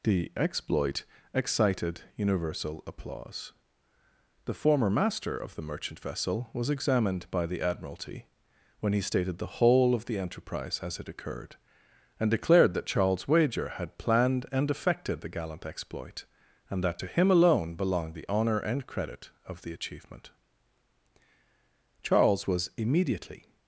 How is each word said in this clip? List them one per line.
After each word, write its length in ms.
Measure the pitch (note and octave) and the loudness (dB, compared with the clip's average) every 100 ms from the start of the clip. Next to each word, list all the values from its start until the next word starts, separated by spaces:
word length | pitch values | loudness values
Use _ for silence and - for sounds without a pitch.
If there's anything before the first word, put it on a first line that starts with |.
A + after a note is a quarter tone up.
The 280 | - F#2 - | 4 2 2
exploit 680 | - E3 - - D#2 C#2+ - - - _ | -2 -2 -2 0 2 2 -2 -10 -20 _
excited 680 | C3 - - G#2 F#2+ E2+ E2+ - | -4 -2 2 2 2 -4 -6 -14
universal 680 | - G2+ F#2+ E2 D2+ D#2 D#2 - | -2 0 0 -2 -4 -6 -6 -12
applause 640 | - - A#1 - - - _ _ _ _ _ _ _ _ _ | -12 -10 -10 -10 -14 -14 _ _ _ _ _ _ _ _ _
the 80 | - | -8
former 340 | G#2+ D3+ D3 G#2+ | 0 4 4 4
master 480 | A2 G#3+ - - C2+ | 2 0 -2 -4 -4
of 160 | A1 | -6
the 80 | - | -8
merchant 380 | D#2 D2+ - D#2+ | -8 -8 -8 -8
vessel 500 | D2+ C#2+ - G2+ B2 | -8 -4 -2 -4 -4
was 180 | - A#2+ | -4 -2
examined 580 | C#3+ - B2+ G#2 F#2 - | -2 2 2 2 0 -2
by 160 | F#2 | -2
the 160 | E2+ F2+ | -2 -2
Admiralty, 640 | F2 F2 D#2 D2 - - - _ _ _ _ _ | -2 -2 -8 -10 -10 -10 -14 _ _ _ _ _
when 140 | G#2 | 0
he 80 | G2+ | 2
stated 360 | F#2 G2+ F2+ F2+ | 2 0 0 -4
the 220 | G#2 - | -8 4
whole 320 | A#2+ B2+ B2+ | 6 6 4
of 120 | A#2+ | 2
the 120 | - G2+ | -2 -4
enterprise 600 | F#2 - - D#2 C2 - | -4 -8 -8 -8 -6 -6
as 200 | F2+ - | -6 -8
it 80 | E2+ | -10
occurred, 500 | E2 - B1 - - _ _ _ _ _ _ | -10 -8 -8 -10 -18 _ _ _ _ _ _
and 120 | A2+ | 0
declared 420 | A2 - F3 A#2+ | 0 6 8 8
that 140 | F2 - | 4 -2
Charles 400 | A#2 F#2+ F#2 - | 2 2 2 2
Wager 420 | E3 D3+ F2 D2 | 2 2 0 -6
had 300 | - E2+ - | -6 -8 -6
planned 480 | - A#2 B2+ C3 - | 2 4 4 0 -2
and 200 | C3 C#3+ | -2 0
effected 500 | C#3 - F3 - D#2+ | 0 0 -2 -4 -4
the 80 | E2+ | -4
gallant 340 | F#2 D#2+ D#2 | -6 -6 -8
exploit, 600 | D#2+ - - D2 C2 - - _ _ _ _ | -10 -10 -8 -8 -10 -14 -18 _ _ _ _
and 120 | F#2 | 0
that 160 | F2+ E2+ | 0 -2
to 80 | F#2 | -2
him 220 | - F#3+ | 2 6
alone 460 | F3+ F3 B2+ E2 | 6 6 4 0
belonged 400 | E2 F#2+ F2+ D#2+ | -2 0 0 -2
the 100 | D#2+ - | -8 -2
honor 300 | G#2 A2+ G#2+ | 0 2 0
and 280 | - C3 - | -2 -4 -4
credit 420 | - D#2+ - - _ | -6 -6 -8 -16 _
of 180 | - E2+ | -12 -10
the 100 | E2+ | -10
achievement. 580 | E2 - D#2 - - - _ _ _ _ _ _ _ _ _ _ _ _ _ _ _ _ _ | -8 -10 -10 -14 -18 -18 _ _ _ _ _ _ _ _ _ _ _ _ _ _ _ _ _
Charles 460 | - F#3+ C3 G2+ - | 2 4 6 4 0
was 240 | F2+ - - | -2 -2 -4
immediately 760 | A2 D#3 E3+ G#2 - - _ _ | 2 2 2 -2 -6 -16 _ _